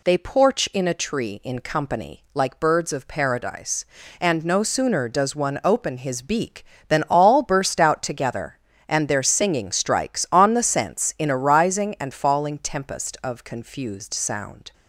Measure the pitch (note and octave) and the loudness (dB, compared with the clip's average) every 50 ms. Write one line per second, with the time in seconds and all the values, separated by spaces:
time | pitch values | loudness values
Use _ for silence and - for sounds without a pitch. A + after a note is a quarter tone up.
0 | _ F3+ F3+ F3 _ - - C4+ C4+ C4+ B3+ - - - - G3+ F#3 F3 E3+ - | _ 2 2 2 _ -2 2 4 4 4 4 2 -4 -2 -2 -2 0 0 -2 -2
1 | - - - C#3 A#2+ G#2 G2+ - _ C3 B2 B2 _ - - D#3 C#3+ C3+ B2+ A2+ | -6 -4 -4 -4 -4 -4 -6 -8 _ -6 -6 -6 _ -4 -4 -4 -2 -2 -6 -6
2 | E2 C#2+ D2 - _ _ _ C#3+ C3+ B2+ - _ - D#3+ E3 E3+ E3 - D#3+ - | -6 -12 -16 -20 _ _ _ -2 -2 -2 -2 _ 0 2 2 2 0 -2 -6 -8
3 | - - - D#3+ C#3+ C3 B2 B2 A#2 F#2+ F#2+ - - - - - - _ - - | -8 -8 -4 -2 0 0 0 -2 -4 -8 -10 -10 -8 -6 -6 -6 -8 _ -20 -20
4 | - - - - F3 F3 E3 D#3+ D#3 E3+ F3+ G3 G#3+ - - - C4 C4 G#3+ D3 | -20 -20 -8 -2 0 0 0 0 0 0 0 2 0 0 0 0 2 2 2 0
5 | B2 A#2 A#2 C#3+ C#3 C3+ - D3 C#3+ C#3 C#3 C#3 - E3+ G#3 A#3+ - E3 B2+ B2 | 0 0 0 0 -2 0 -2 -4 -4 -4 -4 0 2 2 2 2 0 -6 -8 -6
6 | C3 C#3+ B2+ A#2+ B2 - G#3+ A#3 D3+ - _ - - - - - _ _ D3+ D#3 | -8 -8 -8 -8 -6 -4 -4 -4 -4 -6 _ -20 -20 -20 -20 -20 _ _ 0 0
7 | - - - F3 F#3 G#3 B3 D4 C4 - - F#3+ F#3+ - - - E3 D#3 D3 - | 2 4 4 6 8 8 6 6 4 2 2 2 2 0 2 4 4 4 4 2
8 | - - D3+ C#3+ C#3+ B2 A#2 G2+ E2 C2+ - _ _ _ _ _ _ - D3+ D#3 | -4 -10 -4 -2 -2 -2 -2 -4 -8 -10 -12 _ _ _ _ _ _ -2 0 0
9 | D3+ C#3 D3 C3+ B2 - - - G#3 G#3 E3 B2 G2+ F2+ - - - - B2 F#2 | 2 2 0 2 2 0 0 2 0 0 0 -2 -4 -4 -4 -4 -2 0 0 0
10 | D#2 - - - - - D#3 F3 G3 G#3+ A3+ A#3+ A3+ - - D#3 A2+ D#2+ - - | -2 -4 -6 -8 -4 2 4 6 6 6 4 2 0 0 0 0 -2 -4 -6 -6
11 | - - - - D#3 D3+ C3+ B2+ C3+ C#3+ C#3+ D#3 F3 F#3 F#3 G3+ G3+ G#3 - _ | -6 -6 -4 -4 -2 -2 -2 0 2 4 4 6 4 2 0 -2 -4 -6 -6 _
12 | C#3 C3+ - - - C#3+ C#3 C#3+ D3 D3 D3 C#3+ - - - C#3+ C3+ - G2+ - | -10 -10 -8 -2 0 2 2 2 -2 -4 -8 -8 -10 -8 -8 -8 -8 -8 -10 -10
13 | - - - - - C3 A#2+ A#2 _ - C3+ A#2 A2+ - - D3 C3 A2+ G2 G2 | -10 -12 -10 -10 -10 -10 -10 -10 _ -12 -12 -12 -12 -12 -10 -8 -8 -8 -8 -10
14 | - - - - - - A2+ G#2 G2+ - - - - - _ _ _ | -10 -10 -8 -6 -6 -6 -6 -6 -8 -12 -16 -18 -20 -20 _ _ _